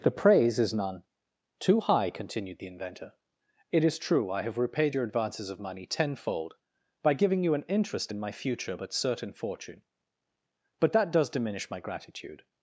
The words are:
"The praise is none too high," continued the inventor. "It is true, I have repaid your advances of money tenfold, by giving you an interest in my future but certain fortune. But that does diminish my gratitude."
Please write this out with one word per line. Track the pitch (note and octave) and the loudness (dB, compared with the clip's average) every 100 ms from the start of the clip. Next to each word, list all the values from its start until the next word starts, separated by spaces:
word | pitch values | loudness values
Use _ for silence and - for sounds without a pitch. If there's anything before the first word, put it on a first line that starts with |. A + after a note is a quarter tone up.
"The | - | 0
praise | - G3+ F#3+ A#2+ A#2+ | 4 6 8 6 2
is | A2 | 0
none | G#2+ G2 F#2 _ _ _ _ _ _ | 0 -4 -6 _ _ _ _ _ _
too | - A3 | 2 4
high," | - D3+ F#2+ | 4 2 2
continued | - G2 A2+ F#2+ F2 | -4 -6 -6 -6 -8
the | F#2 | -10
inventor. | F2+ F#2 - - _ _ _ _ _ _ | -8 -10 -8 -16 _ _ _ _ _ _
"It | E3+ | 2
is | D#3 - | 2 0
true, | - D#3 G2 | 0 0 2
I | G2 | -2
have | G#2 A2+ | -2 -2
repaid | B2 - D3+ | -2 0 0
your | C3+ | 0
advances | A#2 A#2 A2 - G2 | -2 -2 -2 -4 -8
of | F#2 | -8
money | G2 F#2 F#2 | -8 -10 -8
tenfold, | - D3+ C#3 - F2 D#2+ - _ _ _ _ | -2 0 0 -4 -4 -6 -12 _ _ _ _
by | D3+ | 2
giving | C#3 G3 F#3 | 4 4 4
you | F3 | 2
an | D3 - | 0 0
interest | G#3 G3+ G2+ - | 0 0 -4 -6
in | G#2 | -6
my | G#2 | -6
future | - C3+ A#2 - | -4 -4 -4 -4
but | F2+ F#2+ | -6 -6
certain | - C3+ A#2 G#2+ | -2 -2 -2 -6
fortune. | - A2 F2+ - F2 _ _ _ _ _ _ _ _ _ _ | -6 -6 -6 -10 -16 _ _ _ _ _ _ _ _ _ _
But | D#3 | 2
that | A3 F#3 | 2 2
does | E3 C#3+ | 2 2
diminish | C3+ A2+ G2+ - | 0 -2 -4 -8
my | F#2 | -8
gratitude." | G#2 F2 - - D2+ D2+ _ _ | -6 -8 -10 -14 -14 -14 _ _